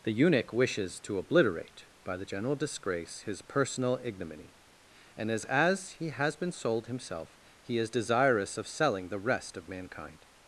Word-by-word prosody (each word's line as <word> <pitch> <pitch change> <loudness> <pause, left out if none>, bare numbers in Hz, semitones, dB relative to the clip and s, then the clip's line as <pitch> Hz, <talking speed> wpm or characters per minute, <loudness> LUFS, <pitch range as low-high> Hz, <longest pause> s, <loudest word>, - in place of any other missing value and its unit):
The 110 - 0
eunuch 150 +10 +5
wishes 125 -6 +1
to - - -4
obliterate, - - +2 0.2
by 90 - -4
the 95 +2 -8
general 120 +11 -2
disgrace, 145 - -4
his - - -7
personal 130 -2 0
ignominy; 95 -10 -10 0.6
and 110 0 -4
as 110 -1 -1
as 185 +7 +3
he 165 -1 -7
has 145 +2 0
been 180 +1 -3
sold 115 -8 -2
himself, 120 -10 -8 0.2
he 120 -1 -2
is 110 -1 -1
desirous 115 -2 +3
of - - -6
selling 90 -2 +1
the 105 - -5
rest 125 -1 -1
of 90 -4 -12
mankind. 90 -1 -12
120 Hz, 165 wpm, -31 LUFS, 100-140 Hz, 0.6 s, eunuch